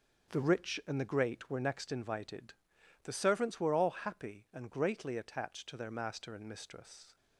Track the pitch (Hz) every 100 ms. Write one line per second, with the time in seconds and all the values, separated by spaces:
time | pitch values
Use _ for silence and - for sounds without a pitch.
0 | _ _ _ 151 143 180 - - - 139
1 | 135 139 123 - - 131 131 - - 131
2 | 113 110 104 104 117 - _ _ - -
3 | - - 190 202 233 - 165 151 180 -
4 | 208 - 113 101 _ 127 120 131 165 220
5 | 143 117 - - 117 - - 120 113 113
6 | 113 - - 104 107 104 - - - -
7 | - _ _